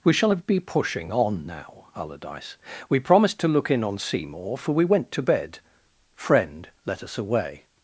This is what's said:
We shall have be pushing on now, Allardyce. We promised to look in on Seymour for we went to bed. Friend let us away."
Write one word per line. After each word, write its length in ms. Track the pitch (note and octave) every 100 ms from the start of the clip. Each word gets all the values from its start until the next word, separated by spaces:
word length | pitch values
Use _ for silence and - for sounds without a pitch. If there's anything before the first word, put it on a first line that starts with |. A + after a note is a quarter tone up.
We 100 | E3+
shall 180 | D#3 A3
have 180 | F#3+ -
be 120 | F#3
pushing 520 | - D#3 - - E2
on 380 | A2+ G#2+ G2 D2+
now, 400 | D#2 C2+ - -
Allardyce. 600 | - D#2 D2 D2+ C#2+ - - - - -
We 100 | C3+
promised 400 | C3 F#3 G#3+ -
to 60 | E3
look 240 | D3+ -
in 120 | C3
on 160 | G#2+ G2+
Seymour 580 | - G2+ D2 D#2+ F#2 C3
for 160 | -
we 120 | D3+
went 260 | E3+ G3+ B2+
to 100 | -
bed. 360 | C3 C#3+ D#2 - _ _ _ _ _
Friend 560 | - - C3+ D#2+ D2+ - _
let 180 | - F#2+
us 140 | - -
away." 480 | G2+ A#2 D#2 D2 _ _